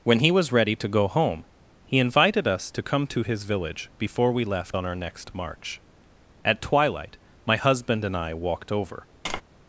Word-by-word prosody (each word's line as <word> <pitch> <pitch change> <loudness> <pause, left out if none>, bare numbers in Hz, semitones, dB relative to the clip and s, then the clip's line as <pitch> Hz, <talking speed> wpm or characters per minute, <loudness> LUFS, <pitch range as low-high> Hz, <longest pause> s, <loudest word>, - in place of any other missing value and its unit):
When 120 -1 +6
he 155 +8 +6
was 180 -6 +3
ready 110 -3 +4
to 115 - -4
go 105 -1 +2
home 95 - 0 0.4
he 135 - +3
invited 150 - +5
us - - -1
to - - -5
come 140 0 -1
to 130 -3 -3
his 115 -3 -3
village 100 -6 -5
before 120 +3 +1
we 120 -1 0
left 95 -2 -4
on 95 -1 -2
our 90 -1 -4
next 85 -2 -10
march. - - -9 0.6
At - - +3
twilight - - +1 0.3
my 110 -1 +4
husband 120 -3 +1
and 95 -3 -3
I 80 -2 -4
walked 85 +3 -5
over. 105 -3 -5
110 Hz, 185 wpm, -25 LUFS, 95-125 Hz, 0.6 s, When